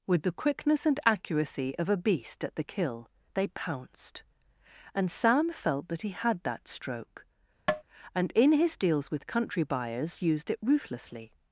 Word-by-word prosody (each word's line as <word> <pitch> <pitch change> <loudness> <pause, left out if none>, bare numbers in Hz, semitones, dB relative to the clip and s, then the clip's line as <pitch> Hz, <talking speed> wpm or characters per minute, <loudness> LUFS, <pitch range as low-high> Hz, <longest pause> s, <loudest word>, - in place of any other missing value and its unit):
With 175 -4 +3
the 185 - +2
quickness 295 - +1
and 295 -1 +4
accuracy 155 -10 +1
of 170 - -1
a 205 - +4
beast 175 - -1
at - - -4
the 155 - -2
kill 135 - -4 0.3
they 195 0 +1
pounced 140 -7 -6 0.7
and 190 -3 +1
Sam 260 - +4
felt 145 - -2
that 165 -1 -4
he 210 - -3
had 225 -2 0
that - - -4
stroke, - - -5 0.9
and 180 0 0
in 255 +7 +8
his 320 +2 +5
deals 155 -6 +1
with 150 -3 -4
country 235 -7 0
buyers 125 +3 -3
used 160 -3 +1
it - - -2
ruthlessly. 125 - -1
180 Hz, 160 wpm, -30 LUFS, 150-230 Hz, 0.9 s, in